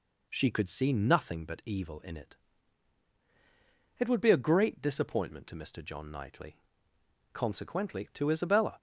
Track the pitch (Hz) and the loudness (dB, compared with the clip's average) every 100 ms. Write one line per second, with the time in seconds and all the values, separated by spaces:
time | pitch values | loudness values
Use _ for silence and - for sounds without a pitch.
0 | _ _ _ - 127 - 98 - 135 120 | _ _ _ 0 0 2 -2 0 2 2
1 | 107 165 - 82 78 - - 98 82 76 | 4 2 2 -8 -6 -10 -6 -6 -6 -10
2 | 90 80 - - _ _ _ _ _ _ | -10 -10 -12 -20 _ _ _ _ _ _
3 | _ _ _ _ _ _ _ _ _ _ | _ _ _ _ _ _ _ _ _ _
4 | 233 240 226 165 123 175 220 - 147 139 | 0 4 6 6 6 4 4 0 -2 0
5 | 139 113 80 78 - 82 73 - 76 76 | 0 0 -2 -6 -10 -10 -10 -12 -10 -10
6 | 76 73 69 - 73 - _ _ _ _ | -8 -8 -10 -10 -14 -14 _ _ _ _
7 | _ _ _ - 117 101 101 180 202 98 | _ _ _ -4 -2 -2 -4 -4 -4 -6
8 | 104 - 147 160 170 202 180 - | -8 -2 0 0 2 2 2 -4